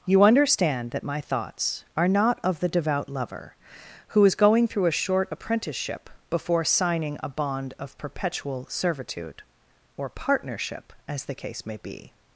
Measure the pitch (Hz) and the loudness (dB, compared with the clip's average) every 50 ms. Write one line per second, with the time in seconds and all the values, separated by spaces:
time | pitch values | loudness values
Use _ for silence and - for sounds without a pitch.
0 | _ 185 190 190 202 208 240 277 294 277 - - 185 156 135 123 120 120 - - | _ 4 6 8 8 8 8 6 6 4 2 2 2 0 0 -2 -4 -6 -6 -6
1 | - 147 143 151 - - 135 120 104 - - - - - - - - _ _ 156 | -6 -4 -6 -6 -4 -4 -4 -4 -4 -6 -6 -6 -4 -4 -4 -8 -14 _ _ 0
2 | 175 185 190 196 214 240 240 - - 185 175 - 180 175 - 180 147 156 147 143 | 2 2 4 4 2 2 0 0 -2 -4 -2 0 -2 0 0 0 0 2 -2 -2
3 | - - 139 135 123 - - - - - - _ _ - - - - - - - | -4 -4 -6 -6 -6 -6 -8 -12 -12 -14 -18 _ _ -20 -20 -20 -20 -20 -20 -20
4 | - _ - 214 202 196 185 - 208 208 220 233 240 220 - 208 185 170 - - | -20 _ 4 6 6 6 6 6 6 6 6 4 2 2 0 0 0 0 0 0
5 | - - 185 185 190 - - - - - 226 226 - 160 131 - - - - - | -2 0 0 0 0 -2 -6 -10 -4 -4 -4 -2 -2 -6 -8 -6 -6 -6 -8 -8
6 | _ - - - _ _ - 165 - - 170 165 160 - - - 185 175 170 165 | _ -18 -20 -20 _ _ -4 -4 0 0 0 2 2 2 2 2 2 0 0 0
7 | 160 147 147 - - 139 - - 147 143 135 135 135 131 - - 147 - - - | -2 -4 -4 -6 -8 -6 -4 -2 -2 -2 -2 -4 -4 -6 -8 -10 -10 -12 -10 -10
8 | - 143 _ - - 175 - - - 143 135 127 131 - - - - 180 156 143 | -10 -10 _ -4 -4 -4 -4 -4 -6 -6 -6 -6 -6 -6 -6 -2 -2 -2 -2 -2
9 | 123 - - 87 85 78 69 - - _ _ _ _ _ _ _ _ _ _ - | -6 -8 -8 -8 -8 -10 -12 -16 -20 _ _ _ _ _ _ _ _ _ _ -8
10 | 143 127 _ - - - 277 - - 139 127 - - - - - - - - - | -8 -8 _ -6 0 0 0 0 0 -8 -8 -8 -8 -8 -8 -12 -12 -16 -20 -16
11 | _ - 147 135 - - 135 - - - - - - 113 110 - - 101 73 - | _ -8 -8 -6 -6 -8 -10 -8 -8 -10 -10 -8 -10 -10 -10 -10 -10 -12 -12 -12
12 | - - _ _ _ _ _ | -16 -20 _ _ _ _ _